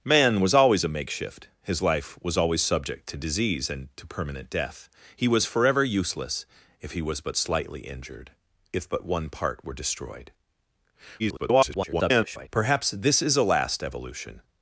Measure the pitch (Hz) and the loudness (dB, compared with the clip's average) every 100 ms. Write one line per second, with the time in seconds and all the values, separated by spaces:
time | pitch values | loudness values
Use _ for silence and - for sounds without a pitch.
0 | 131 151 127 107 95 139 135 98 82 76 | 4 4 6 4 6 6 8 6 2 -4
1 | 73 - - - - _ - 82 90 78 | -6 -6 -8 -10 -20 _ -6 0 0 0
2 | - - 87 85 82 82 - 80 71 64 | -4 -8 -4 0 0 0 0 0 -2 -10
3 | - 73 78 78 117 76 62 67 67 - | -10 -8 -4 -2 -2 -2 -4 -8 -12 -16
4 | - - 76 67 62 85 67 - - _ | -12 -8 -6 -8 -6 -6 -6 -10 -20 _
5 | - - 123 113 - 117 127 135 135 98 | -20 -4 2 2 2 2 4 4 2 0
6 | 90 - 65 - - _ _ _ 76 87 | -2 -6 -6 -8 -10 _ _ _ -8 -6
7 | 78 76 - - - 82 - 73 67 65 | -4 -4 -4 -4 -2 -2 -4 -10 -10 -12
8 | 60 57 64 _ _ _ _ 92 - - | -12 -14 -18 _ _ _ _ -6 -4 -6
9 | - 85 78 - 71 64 - 64 67 - | -2 -2 -2 -4 -4 -4 -10 -6 -6 -6
10 | 62 62 62 _ _ _ _ _ _ _ | -8 -12 -16 _ _ _ _ _ _ _
11 | - - 110 - - 127 139 92 92 82 | -20 -4 -4 -2 4 6 6 2 -2 2
12 | 92 120 107 - - 113 110 139 - 98 | 4 4 2 -6 -2 0 2 0 0 0
13 | 98 - - 135 104 78 64 - 69 64 | 2 2 2 2 4 2 0 -4 -6 -6
14 | 64 - 53 50 _ _ | -10 -12 -14 -16 _ _